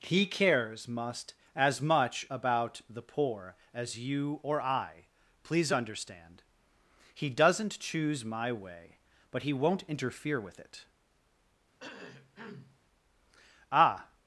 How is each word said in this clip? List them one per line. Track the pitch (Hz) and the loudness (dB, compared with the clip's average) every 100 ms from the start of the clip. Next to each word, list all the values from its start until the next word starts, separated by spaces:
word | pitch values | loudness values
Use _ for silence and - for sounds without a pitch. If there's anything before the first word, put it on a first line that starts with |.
He | - 180 | 2 2
cares | 196 - 196 135 110 110 - | 2 4 4 6 2 -8 -8
must | 117 120 120 - - _ | -6 -6 -8 -14 -20 _
as | 160 139 123 | 2 2 4
much | 151 156 120 - - | 4 4 4 0 -8
about | 131 127 120 117 - - | -2 2 2 0 -6 -14
the | 113 | -14
poor | - - 143 107 92 - _ | -6 0 0 -2 -12 -18 _
as | 120 120 113 | -8 -8 -6
you | 127 143 143 - | -4 -2 -2 -4
or | 139 147 | -4 -2
I, | 127 131 90 80 - _ _ _ | 0 -2 -2 -12 -20 _ _ _
please | - 165 156 | -2 0 2
understand! | 131 110 104 - 90 82 90 _ _ _ _ _ _ - | 0 0 -8 -12 -14 -20 -20 _ _ _ _ _ _ -20
He | - 147 | -6 -6
doesn't | 120 160 185 208 - | 6 6 6 -4 -6
choose | - 160 151 147 | -6 -2 -2 -2
my | 110 113 120 | -4 -4 -2
way | 113 95 87 82 _ _ _ _ | -4 -8 -14 -16 _ _ _ _
but | 127 | -4
he | 135 | -2
won't | 135 147 190 | 2 2 0
interfere | - 143 127 - 151 139 | -4 -4 -4 -4 -4 -4
with | 98 - | -6 -14
it." | - - - _ _ _ _ _ _ _ _ _ 302 254 - 139 _ - 220 208 135 _ _ _ _ _ _ _ - _ _ | -20 -20 -20 _ _ _ _ _ _ _ _ _ -18 -16 -18 -18 _ -18 -16 -16 -20 _ _ _ _ _ _ _ -20 _ _
"Ah! | 139 156 95 - _ | 6 6 4 -12 _